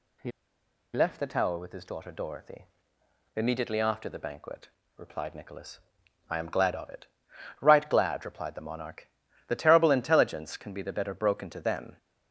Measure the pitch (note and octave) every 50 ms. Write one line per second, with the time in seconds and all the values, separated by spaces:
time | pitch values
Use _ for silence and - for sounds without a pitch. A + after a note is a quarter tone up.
0 | _ _ _ _ - A#2+ - _ _ _ _ _ _ _ _ _ _ _ - B2
1 | D#3+ F3 - - C#3+ C3 - C3 A2 F#2 F2 E2+ F2+ F2 - F#2 - - G2+ D#2+
2 | - F#2 E2 E2 F#2 D#2 D2+ D2 - - - - - _ _ _ _ _ _ _
3 | _ _ _ _ _ _ _ A2 A2+ B2 B2 A#2+ A#2+ A2 A2 G#2+ A2 A2 G#2+ -
4 | - G2+ F#2+ E2 D#2 D2+ C#2+ D2+ - - - - - - _ _ _ _ _ -
5 | - _ - - D2+ D#2 - D#2 D2+ - D#2+ - - - - - _ _ _ _
6 | _ _ _ _ _ _ F2 E2 E2 E2+ - F#2+ F#2+ F#2 F2 D#2+ D#2 - - -
7 | - _ _ _ _ _ - - - - - _ B2+ D3 D3+ D3 D3 - - A2+
8 | F#2+ E2+ D2 - - - - - F2 D#2 D#2 D2+ D#2 D2+ D#2+ D#2+ D#2+ D#2 D#2+ -
9 | - _ _ _ _ _ _ _ _ - A#2+ - - D#3+ E3 E3 E3 D#3 C#3 B2+
10 | A#2+ - D#3+ D3+ B2 - - D#2 D#2 - - - - G#2 G2 G2 F2+ G2 F2 G#2
11 | G2 G2 F#2+ - G#2+ G#2 G2+ - G2+ E2+ - - - A2 G2 - - - - _
12 | _ _ _ _ _ _